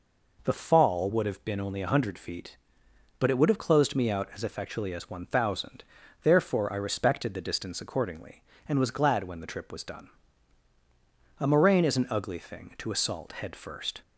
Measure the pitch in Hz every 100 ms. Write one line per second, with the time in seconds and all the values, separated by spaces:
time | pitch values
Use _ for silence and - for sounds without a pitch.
0 | _ _ _ _ - - - 165 131 90
1 | 98 110 104 95 - 101 98 98 92 143
2 | 110 87 - 87 - - _ _ _ _
3 | _ _ 131 127 160 202 - 151 139 135
4 | 120 101 98 104 110 - 95 - 101 87
5 | - 92 87 131 110 92 - - - -
6 | - _ 156 175 - 117 101 101 101 -
7 | - - 117 95 87 - 92 90 98 135
8 | 107 80 - - _ - - 143 123 -
9 | 147 113 92 82 82 92 - - - 76
10 | - _ _ _ _ _ _ _ _ _
11 | _ _ _ _ 139 147 185 185 160 127
12 | 120 110 101 87 - 85 90 - 113 98
13 | - 87 - - 95 - - 71 - -
14 | _